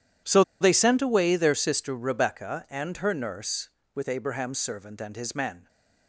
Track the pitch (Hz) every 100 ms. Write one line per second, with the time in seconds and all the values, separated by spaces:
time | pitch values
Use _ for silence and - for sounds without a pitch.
0 | _ _ - 196 190 _ 185 175 226 254
1 | 269 220 175 180 160 139 - 139 - 127
2 | 123 120 117 - 101 147 - 139 156 180
3 | 196 170 117 92 - - - _ _ -
4 | 135 127 123 123 127 135 - 104 104 107
5 | 107 107 117 143 127 90 _ _ _ _